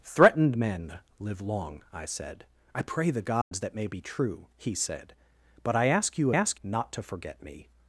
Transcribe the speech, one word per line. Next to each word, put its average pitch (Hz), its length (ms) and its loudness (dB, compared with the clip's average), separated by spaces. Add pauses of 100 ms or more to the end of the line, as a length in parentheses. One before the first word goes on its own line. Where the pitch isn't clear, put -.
'"Threatened 156 540 6
men 87 400 -2 (220)
live 101 220 -6
long," 95 420 -6 (100)
I 82 120 -10
said. - 400 -10 (280)
'"I 131 80 -4
pray 160 300 0
the 120 100 -2
Gods 117 380 -2
that - 160 -6
may 110 100 -2
be 95 160 -8
true," 98 460 -4 (100)
he 113 160 -4
said. - 400 -6 (480)
"But 113 140 0
I 120 120 4
ask 185 300 2
you 139 140 2
ask 185 340 0
not 104 300 -4
to 113 80 -6
forget 85 400 -10
me." 76 260 -16 (200)